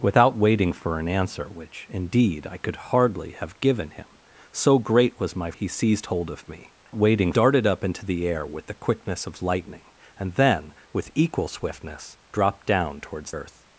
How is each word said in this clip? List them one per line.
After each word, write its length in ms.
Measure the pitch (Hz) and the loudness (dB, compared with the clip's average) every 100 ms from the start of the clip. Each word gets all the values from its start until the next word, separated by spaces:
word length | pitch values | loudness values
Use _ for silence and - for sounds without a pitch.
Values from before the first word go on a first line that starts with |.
Without 340 | 107 123 127 | 4 6 4
waiting 380 | 117 107 110 90 | 4 2 4 2
for 240 | - 85 80 | 0 -4 -4
an 100 | 80 | -2
answer 400 | 95 95 - 73 | -2 -2 -4 -10
which, 380 | 85 80 - - | -12 -16 -18 -10
indeed, 600 | 98 87 117 113 78 73 | -8 0 2 2 0 -8
I 100 | 90 | -8
could 300 | - - - | -8 -8 0
hardly 460 | 127 123 90 110 | 2 2 0 -10
have 260 | - 87 - | -10 -12 -2
given 320 | 135 120 78 | 0 0 -4
him, 260 | - - _ _ - - | -12 -20 _ _ -20 -14
so 280 | - 143 139 | 0 4 4
great 400 | 110 113 123 - | 4 4 4 0
was 160 | 90 | -6
my 160 | 90 85 | -4 -8
he 160 | - 92 | -6 -8
seized 380 | - 113 107 - | -2 2 2 0
hold 220 | 90 82 | -4 -4
of 200 | 76 - | -10 -14
me, 260 | 76 - _ _ | -18 -18 _ _
waiting 380 | 113 107 110 90 | 2 4 6 4
darted 360 | 113 120 139 104 | 4 4 4 2
up 160 | 92 | 0
into 200 | 95 87 | -2 -4
the 240 | 98 87 87 | -4 -2 -2
air 200 | 82 73 | -4 -6
with 220 | 76 - | -10 -12
the 80 | |
quickness 520 | - - 110 - 90 - | -6 -4 -2 -4 -8 -8
of 160 | - | -6
lightning, 440 | 90 92 87 - _ _ - - | -2 -2 -4 -20 _ _ -20 -8
and 180 | 95 | -4
then, 380 | 92 135 87 78 - - | 2 4 2 -4 -20 -6
with 180 | 101 - | -6 -4
equal 340 | - 165 - 80 | 0 0 0 -4
swiftness, 680 | - 85 - 80 76 - - _ | -6 -8 -8 -14 -14 -18 -20 _
dropped 340 | - 98 - | 0 0 0
down 360 | - 98 80 71 | 0 0 0 -6
towards 320 | - 78 76 | -12 -12 -10
earth. 340 | 78 - _ _ | -12 -12 _ _